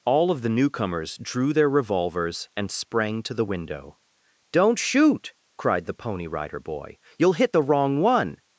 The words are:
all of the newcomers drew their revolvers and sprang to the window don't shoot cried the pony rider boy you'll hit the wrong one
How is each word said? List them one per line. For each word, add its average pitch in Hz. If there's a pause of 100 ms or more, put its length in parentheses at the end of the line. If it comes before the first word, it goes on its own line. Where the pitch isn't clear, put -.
all 156
of 143
the 113
newcomers 110
drew 127
their 147
revolvers 90
and 101
sprang 110
to -
the 113
window 76 (540)
don't 202
shoot - (240)
cried 90
the -
pony 90
rider 76
boy 73 (200)
you'll 175
hit 233
the 160
wrong 139
one 180 (220)